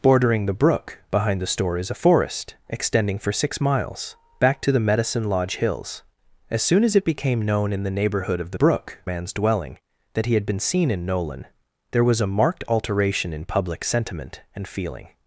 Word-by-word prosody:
Bordering 125 -6 +5
the 100 - 0
brook 95 - +1
behind 100 -1 +1
the 90 - -4
store 90 -2 0
is 90 +1 -4
a - - -4
forest - - +2
extending 100 -3 0
for 100 - -2
six 145 +8 -1
miles 140 - -1 0.2
back 135 0 +4
to 140 - +2
the 130 - +3
Medicine 110 +1 +1
Lodge 95 -1 -1
Hills. - - -3 0.5
As 115 -1 -1
soon 200 +7 +5
as 215 -3 +2
it 200 - +6
became 135 -8 0
known 105 -1 0
in 100 0 -4
the 100 - -2
neighborhood 100 -2 -1
of 85 +2 -7
the 90 - -6
brook 90 - +1
man's 90 +3 -6
dwelling 105 -4 -1 0.4
that 110 - 0
he 120 - -1
had 105 -3 +2
been 100 -2 -2
seen 175 +4 +2
in 90 -5 -2
Nolan 85 -8 -4 0.5
there 120 -1 +4
was 120 -2 +3
a - - +1
marked 110 - +1
alteration 100 -6 0
in 75 +1 -8
public 90 -3 -3
sentiment 90 - -3 0.2
and 100 -1 -7
feeling. 90 -2 -8
105 Hz, 195 wpm, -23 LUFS, 95-120 Hz, 0.5 s, it